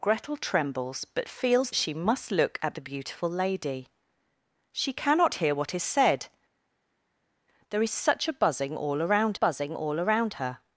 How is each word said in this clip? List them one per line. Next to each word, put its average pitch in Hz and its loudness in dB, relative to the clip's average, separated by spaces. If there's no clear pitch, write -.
Gretel 220 0
trembles 139 -2
but - -6
feels 247 2
she - -2
must 180 -2
look 165 2
at 156 -4
the 147 -8
beautiful 139 -6
lady. 175 -4
She - -4
cannot 320 2
hear 147 2
what 143 -2
is 180 -4
said, 220 2
there 208 0
is 226 0
such - 2
a 311 -2
buzzing 147 2
all 147 -2
around 208 2
buzzing 160 0
all 151 -2
around 214 2
her. 127 -4